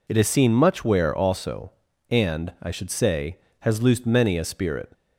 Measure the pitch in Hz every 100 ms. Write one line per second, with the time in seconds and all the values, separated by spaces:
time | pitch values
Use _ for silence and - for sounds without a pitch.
0 | - 107 107 - 123 113 170 - 117 98
1 | 80 - 95 92 - 53 - _ _ _
2 | _ 120 95 78 85 - 85 - 92 -
3 | 113 78 71 - _ _ 117 110 127 120
4 | 113 120 113 87 80 - 90 67 50 _
5 | _